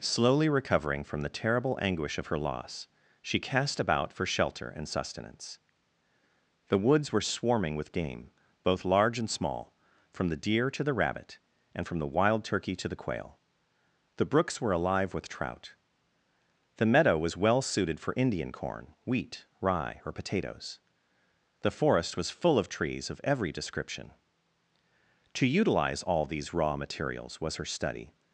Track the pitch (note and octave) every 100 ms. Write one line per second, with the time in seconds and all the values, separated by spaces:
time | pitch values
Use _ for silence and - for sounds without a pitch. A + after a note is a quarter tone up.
0 | - - A#2 C#3+ D#3 C#3 - F2 D2 C#2+
1 | C#2+ D2+ C#2+ - A2 A#2+ C3 - G2 E2+
2 | D2 - - D#2 D2 B1+ - - - _
3 | _ _ - G2+ - B2+ C#3+ - F#2 D2+
4 | D2+ - F2+ - D2+ - A#1+ - D2+ -
5 | C2 - A1+ - - - _ _ _ _
6 | _ _ _ _ _ _ _ G2+ G#2+ D3+
7 | C#3+ G#2+ - - A#2 A#2 E2 D2+ D2+ F2+
8 | D#2 A#1 C2 _ _ _ F2+ F#2 F#2 F#2+
9 | A2 A#2 A2 - D#2+ A#1+ A1+ _ _ _
10 | _ - F#2 D2+ G#2+ G#2+ C3 - C#3+ A#2+
11 | D2 A#1+ - - _ _ _ - F2 F2
12 | D2 D#2 G2+ A2 - G2+ - F2+ E2 F2
13 | - A#1+ G1+ _ _ _ _ _ _ _
14 | _ - F2+ C#3+ F3 - A#2+ E2+ F2+ F#2+
15 | F#2+ E2 - - C2 A#1 - - _ _
16 | _ _ _ _ _ _ _ - A2 C3+
17 | D3+ D#2+ E2 F2 G#2+ B2+ - - E2+ D2+
18 | - - C3 F#2 C2 - B1+ A1 B1 _
19 | - B2 B1+ - - _ F#2+ F2+ B1 -
20 | D#2 - - G2+ A#1+ - - - _ _
21 | _ _ _ _ _ _ G#2 - D3+ F#2+
22 | - - E2+ - F3 B2+ E2+ - D2+ C2
23 | - - - C#3 F2+ C#2+ - - - -
24 | A1 - _ _ _ _ _ _ _ _
25 | _ _ _ - C3 E3+ G#3 F#2+ C#2 C#2+
26 | - E2 D2 D#2 C#2 E2+ D2+ C#2+ C#2 -
27 | C#2+ A#1+ A#1+ - D#2+ - D2+ - D2+ A#1
28 | A#1+ _ _